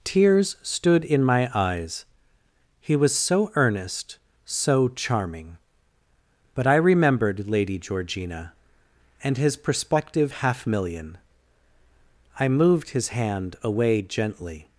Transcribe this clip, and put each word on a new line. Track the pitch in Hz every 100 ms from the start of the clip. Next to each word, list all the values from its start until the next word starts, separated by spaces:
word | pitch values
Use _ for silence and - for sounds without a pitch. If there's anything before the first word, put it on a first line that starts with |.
Tears | - 190 196 196 196 -
stood | - - 175 170
in | 165 143
my | 127 123 123
eyes. | 107 92 87 82 - - _ _ _ _ _ _ _
He | -
was | 147 143
so | - - 185 214
earnest, | 156 127 101 92 - - - _ _
so | - - - 135 127
charming. | 127 - 117 92 80 80 85 _ _ _ _ _ _ _ _ _
But | - 131
I |
remembered | 147 175 180 151 127 110 98 101
Lady | 107 101 95
Georgina, | - 95 85 98 90 82 82 _ _ _ _ _ _ _
and | 139 127
his | 147 -
prospective | - 131 - 156 - 160 147
half | - 131 123 -
million. | 107 90 82 78 87 _ _ _ _ _ _ _ _ _ _ _ -
I | 135
moved | 135 175 175 -
his | 127 -
hand | 120 110 98 92 -
away | 113 107 117 110
gently. | 95 - 107 - 87 80 -